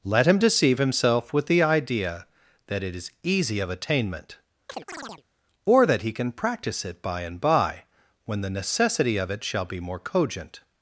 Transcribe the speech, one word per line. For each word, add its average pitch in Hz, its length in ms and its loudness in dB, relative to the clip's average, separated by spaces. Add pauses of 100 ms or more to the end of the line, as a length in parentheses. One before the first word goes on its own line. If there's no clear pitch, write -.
Let 110 240 4
him 190 120 6
deceive 165 400 4
himself 127 560 2
with 147 120 0
the 170 160 4
idea 123 640 0 (420)
that 101 140 -2
it 90 140 -6
is 87 160 -12 (100)
easy 165 380 0
of 95 80 -2
attainment, 92 720 -4 (1300)
or 247 180 6
that 123 160 2
he 113 120 -4
can 123 200 -4
practice - 520 -6
it 87 180 -10
by 90 180 -4
and 87 180 -8
by, 117 440 0 (420)
when 104 160 -4
the 98 80 -4
necessity 113 680 0
of 92 120 -2
it 104 140 -6
shall 95 220 -4
be 92 140 -10
more 90 180 -8
cogent. 107 600 -4 (200)